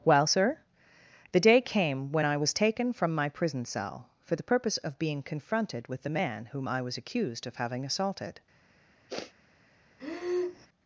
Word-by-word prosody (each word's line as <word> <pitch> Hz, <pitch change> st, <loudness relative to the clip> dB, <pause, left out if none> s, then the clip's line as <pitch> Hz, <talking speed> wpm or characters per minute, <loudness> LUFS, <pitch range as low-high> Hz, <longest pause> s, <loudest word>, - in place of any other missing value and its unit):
Well, 145 Hz, -3 st, +7 dB
Sir, 190 Hz, -, +4 dB, 0.7 s
the 180 Hz, -, +6 dB
day 225 Hz, +3 st, +10 dB
came 155 Hz, -, -1 dB
when 155 Hz, -1 st, +3 dB
I 145 Hz, 0 st, +2 dB
was 150 Hz, 0 st, +2 dB
taken 225 Hz, +5 st, +2 dB
from 170 Hz, -7 st, -1 dB
my 145 Hz, -1 st, 0 dB
prison 145 Hz, -5 st, -3 dB
cell 125 Hz, 0 st, -7 dB, 0.2 s
for 170 Hz, -, 0 dB
the 160 Hz, -, -9 dB
purpose 240 Hz, -1 st, +1 dB
of 155 Hz, -5 st, -8 dB
being 150 Hz, -3 st, -2 dB
confronted 155 Hz, -, -4 dB
with 130 Hz, 0 st, -8 dB
the 140 Hz, -, -5 dB
man 115 Hz, -7 st, -2 dB
whom 135 Hz, 0 st, -7 dB
I 130 Hz, +1 st, -1 dB
was 125 Hz, 0 st, -5 dB
accused 195 Hz, -, -4 dB
of 125 Hz, -, -10 dB
having 125 Hz, +2 st, -4 dB
assaulted. 195 Hz, +8 st, -3 dB
150 Hz, 160 wpm, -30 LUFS, 130-195 Hz, 0.7 s, day